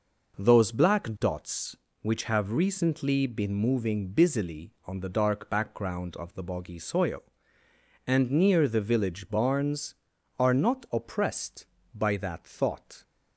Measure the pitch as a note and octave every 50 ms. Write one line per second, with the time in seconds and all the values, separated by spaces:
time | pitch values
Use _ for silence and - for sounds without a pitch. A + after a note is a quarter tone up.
0 | _ _ _ _ _ _ _ - G2+ A#2 A#2+ A#2 A2 G#2 A2+ A2 D#3 F#3+ G#3+ G3+
1 | - A#2 G#2+ - - G2+ D#2 D2+ _ - - - - - - _ _ _ _ _
2 | - G#2+ A2+ - - - A2 A2 G2+ G2 A2 D3 F#3 G3 F#3+ - E3+ E3 D3+ -
3 | - C#3 C#3 C#3 C#3 B2+ A2+ G#2+ G2+ G2+ G2+ G2+ G#2+ A#2+ C3 B2+ A2 A2+ G#2+ G#2
4 | G2 F#2 G2 D3+ E3+ E3+ C3+ A#2+ F#2+ E2+ D#2+ D2+ E2+ F#2+ _ _ _ - F#2+ F#2+
5 | F#2 F#2+ F#2+ A2 G#2+ G#2 G#2 G#2 - _ G#2 G#2 A2 - _ - G2+ F#2 F2+ F2+
6 | F2+ F2 - - E2+ E2+ _ - F2+ E2+ F2+ F2+ F2 - F2 E2 - - - F3+
7 | F3+ A#2+ D2 - _ _ _ _ _ _ _ _ _ _ _ _ _ _ _ _
8 | _ - C3 C3+ C3 A#2+ C3 D#3 F#3 G3+ F#3+ E3+ D3+ B2 A2 A2+ G2+ G#2 A#2+ A2+
9 | G2+ F#2+ E2+ - - - G#2 G#2+ A#2+ C3 C3+ C#3 C#3+ C#3+ D3 C#3+ - - - _
10 | _ _ _ _ _ _ _ - C3 B2+ B2+ C3 E3 A3+ C4 C4 - _ - A2+
11 | - - - - G#3 G#2+ - - - - _ - - _ _ _ _ _ - G#2
12 | G#2+ G#2 G#2 F#2+ G2 F#2 E2+ - _ - - - C3+ A#2 D#2 - _ _ - -
13 | _ _ _ _ _ _ _